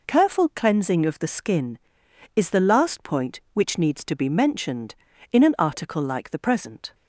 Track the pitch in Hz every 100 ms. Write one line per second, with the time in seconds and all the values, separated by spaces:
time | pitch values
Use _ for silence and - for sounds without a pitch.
0 | - 294 381 - 330 - 226 208 190 175
1 | 156 - 156 - - 175 123 117 _ _
2 | _ _ - - 185 196 190 226 330 -
3 | - 139 127 - _ - 190 - 160 143
4 | - 147 135 160 294 - - 123 113 -
5 | _ _ - 240 311 285 156 - 160 160
6 | 139 127 - 156 - 247 117 110 - _